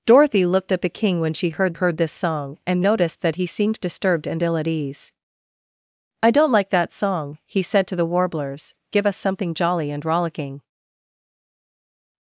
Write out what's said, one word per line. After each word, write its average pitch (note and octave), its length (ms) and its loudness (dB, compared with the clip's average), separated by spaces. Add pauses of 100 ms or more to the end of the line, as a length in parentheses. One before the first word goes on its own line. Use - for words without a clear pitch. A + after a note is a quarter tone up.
Dorothy A#3 400 6
looked F#3 260 0
at F#3 100 0
the F3+ 80 -2
King F#3 300 0
when D#3+ 140 -2
she E3+ 160 -2
heard F3 260 -2
heard F3 280 -2
this E3 140 0
song D3+ 540 -4
and F3+ 140 0
noticed F#3 400 0
that E3 160 0
he F3+ 100 -2
seemed G#3+ 340 -2
disturbed F3 460 -2
and D#3+ 160 -2
ill E3+ 140 0
at D#3 120 -2
ease. D3 440 -6 (1080)
"I A3+ 80 6
don't C#4+ 220 4
like G3+ 180 2
that F3 220 0
song," D#3+ 520 -4
he - 180 -2
said G3 260 0
to F3+ 80 -4
the E3+ 100 2
Warblers. D#3+ 680 -4 (180)
"Give G3+ 140 0
us G3 100 0
something F#3+ 380 -2
jolly E3+ 360 0
and D3 140 -6
rollicking." D#3+ 580 -4 (1600)